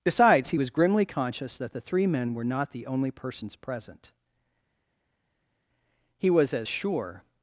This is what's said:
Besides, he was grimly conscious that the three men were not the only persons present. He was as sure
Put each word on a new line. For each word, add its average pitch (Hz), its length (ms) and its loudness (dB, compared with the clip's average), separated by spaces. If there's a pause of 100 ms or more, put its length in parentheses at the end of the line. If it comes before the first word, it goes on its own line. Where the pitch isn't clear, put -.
Besides, 175 460 6
he 160 100 0
was 131 140 0
grimly 196 340 4
conscious 127 520 -6
that 120 160 -10
the 123 80 -8
three 190 260 0
men 123 260 0
were 117 120 -6
not 131 260 -2
the 117 160 -12
only 131 240 -2
persons - 460 -12
present. - 560 -12 (2000)
He 190 120 2
was 156 220 4
as 113 160 -4
sure 104 580 -6 (180)